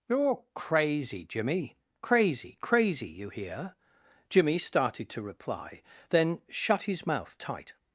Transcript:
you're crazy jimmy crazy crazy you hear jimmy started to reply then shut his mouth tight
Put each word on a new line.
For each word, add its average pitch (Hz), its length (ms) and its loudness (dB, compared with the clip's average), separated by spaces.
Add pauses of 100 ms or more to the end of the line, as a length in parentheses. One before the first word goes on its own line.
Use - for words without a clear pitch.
you're 269 340 2 (120)
crazy 147 680 0
jimmy 123 500 -4 (260)
crazy 208 600 2
crazy 196 460 2
you 90 200 -10
hear 104 480 -8 (540)
jimmy 165 260 6
started 127 520 -2
to 110 140 -8
reply 92 600 -10 (280)
then 165 400 2
shut - 320 0
his 190 240 -4
mouth 131 320 -4
tight - 340 -10 (220)